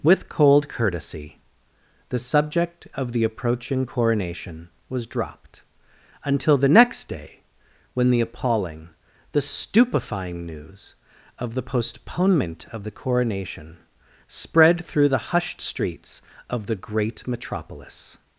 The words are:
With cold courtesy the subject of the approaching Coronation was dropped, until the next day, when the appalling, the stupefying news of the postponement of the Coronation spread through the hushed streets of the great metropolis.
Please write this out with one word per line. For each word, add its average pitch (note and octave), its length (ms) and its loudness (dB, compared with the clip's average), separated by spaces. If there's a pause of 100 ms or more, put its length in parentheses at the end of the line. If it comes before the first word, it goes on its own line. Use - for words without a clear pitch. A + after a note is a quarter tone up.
With F3+ 260 2
cold C#3+ 380 4
courtesy E2+ 680 -4 (720)
the B2+ 80 -4
subject D3+ 800 -2
of B2 160 -4
the A2+ 120 0
approaching B2+ 640 -2
Coronation F#2+ 840 -2 (180)
was B2 180 -4
dropped, - 560 -8 (640)
until C#3+ 320 2
the C3+ 140 2
next A#3 400 4
day, D2 320 -12 (500)
when B2 180 2
the A#2+ 120 4
appalling, F#2+ 680 -4 (460)
the C#3+ 80 4
stupefying G2 1040 0
news D#2 500 -14 (420)
of A#2 160 -6
the B2+ 80 -2
postponement B2+ 1080 0
of G#2+ 120 -8
the G#2 80 -6
Coronation G2 840 -2 (500)
spread E3+ 600 4
through D3 240 4
the C3 220 0
hushed - 280 -2
streets - 600 -6 (260)
of A2 180 -4
the A2 100 0
great G#2+ 520 -4
metropolis. - 920 -8 (180)